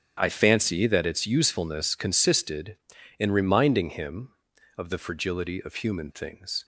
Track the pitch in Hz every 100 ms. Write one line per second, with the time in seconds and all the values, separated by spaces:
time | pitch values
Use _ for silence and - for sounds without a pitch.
0 | _ - 92 - 107 110 - 85 113 98
1 | 85 80 107 135 160 - 82 78 - -
2 | 101 - - 165 - 76 78 107 _ -
3 | - _ 104 101 95 101 143 113 82 -
4 | 76 85 127 _ _ _ _ - 85 90
5 | - - 95 90 87 92 - - 113 92
6 | 76 - 71 - - -